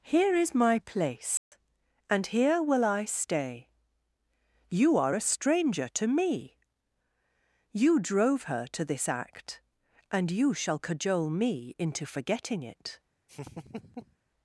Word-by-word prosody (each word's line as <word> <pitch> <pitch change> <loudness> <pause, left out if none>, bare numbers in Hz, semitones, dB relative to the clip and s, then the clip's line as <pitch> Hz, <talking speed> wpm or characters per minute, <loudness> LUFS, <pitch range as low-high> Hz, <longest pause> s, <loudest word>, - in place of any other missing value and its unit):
Here 360 +4 +3
is 340 -2 +2
my 230 -3 +4
place 160 - -3 0.5
and 195 -2 +2
here 275 - +3
will 275 -6 +2
I 205 -1 +1
stay. 135 - -3 1.0
You 265 - +4
are - - +2
a 195 - 0
stranger 260 - +1
to 215 - -1
me! 335 +8 -1 1.2
You 290 +9 +5
drove 215 +9 +2
her 120 0 -5
to 165 +5 -5
this 145 -4 -2
act, - - -7 0.5
and 185 -4 -1
you 255 +8 +2
shall 155 -4 -2
cajole 170 0 -2
me 160 - -2
into 160 -3 -4
forgetting 195 - -4
it." 115 - -13
205 Hz, 120 wpm, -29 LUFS, 160-265 Hz, 1.2 s, You